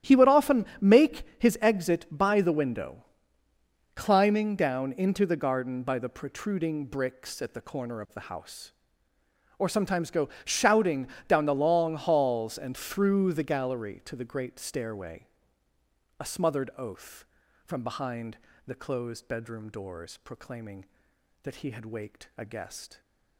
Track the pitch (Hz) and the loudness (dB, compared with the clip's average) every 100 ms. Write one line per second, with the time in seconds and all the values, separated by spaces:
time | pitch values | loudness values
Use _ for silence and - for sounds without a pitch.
0 | - 262 262 285 285 262 202 - 196 247 | 6 8 10 8 6 2 0 2 8 8
1 | 302 - - _ 240 - 220 208 170 170 | 8 0 -16 _ 2 4 2 2 0 0
2 | - 147 196 208 175 151 139 110 65 - | -2 -2 2 4 2 2 0 -4 -8 -12
3 | _ _ _ _ _ _ _ _ _ - | _ _ _ _ _ _ _ _ _ -8
4 | - 190 208 208 214 202 151 127 135 131 | 4 6 6 2 0 0 0 0 -4 0
5 | 190 196 196 160 139 131 127 127 127 127 | 0 2 0 0 0 0 -2 -6 -4 -4
6 | 120 - 139 - 208 196 165 151 135 139 | -4 -10 -12 -8 -4 -2 -2 -4 -6 -4
7 | 127 - - - 123 120 - 143 120 117 | -4 -4 -16 -10 -10 -10 -10 -8 -8 -10
8 | 101 - - 87 - - - _ _ _ | -12 -14 -12 -14 -12 -18 -20 _ _ _
9 | _ _ _ _ _ _ 190 214 185 180 | _ _ _ _ _ _ -2 0 0 -2
10 | 165 170 139 - - - 226 220 185 139 | -2 -2 -2 -6 -6 2 4 6 4 -2
11 | 127 - - 160 147 139 151 170 165 156 | -6 -14 2 2 2 2 4 2 0 -4
12 | 175 156 131 120 113 - 135 127 - - | 2 2 2 -2 -6 -8 -10 -10 -8 0
13 | 202 196 190 160 143 143 131 127 107 - | 2 2 2 0 -2 -2 -2 -4 -8 -10
14 | - 131 120 135 127 - - 135 113 104 | -14 -12 -6 -6 -6 -10 -8 -6 -6 -8
15 | 87 82 _ _ _ _ _ _ _ _ | -10 -14 _ _ _ _ _ _ _ _
16 | _ _ - - 165 143 131 - 120 90 | _ _ -12 -2 -2 -2 -8 -10 -12 -12
17 | - - _ _ _ _ _ 147 117 - | -18 -20 _ _ _ _ _ -8 -8 -8
18 | 131 117 113 107 _ _ - 127 - 127 | -8 -8 -10 -14 _ _ -16 -14 -6 -6
19 | 120 113 _ 113 113 113 107 110 98 87 | -6 -10 _ -8 -8 -14 -12 -12 -12 -12
20 | 85 - - 117 - 120 110 98 - _ | -14 -18 -18 -18 -14 -14 -12 -16 -18 _
21 | _ _ _ _ 143 - 143 117 110 110 | _ _ _ _ -14 -10 -12 -10 -12 -10
22 | 104 _ - - 107 110 87 - - - | -12 _ -20 -16 -12 -10 -12 -14 -18 -20
23 | _ _ _ | _ _ _